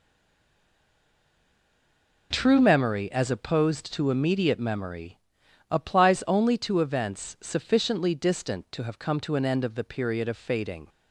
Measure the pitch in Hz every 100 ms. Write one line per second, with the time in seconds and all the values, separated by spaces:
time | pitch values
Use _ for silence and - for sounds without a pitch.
0 | _ _ _ _ _ _ _ _ _ _
1 | _ _ _ _ _ _ _ _ _ _
2 | _ _ _ - 254 269 247 147 123 104
3 | 101 127 123 123 - 160 156 151 - -
4 | 143 131 151 190 170 110 117 104 92 87
5 | 85 - _ _ _ _ _ 160 - 185
6 | 185 185 - 196 226 233 - 185 147 135
7 | 107 98 - - - 156 - 226 - 208
8 | 180 156 180 175 - 95 - - 120 -
9 | - 151 - 147 131 131 123 113 113 -
10 | 120 113 113 113 - 120 101 85 73 _
11 | _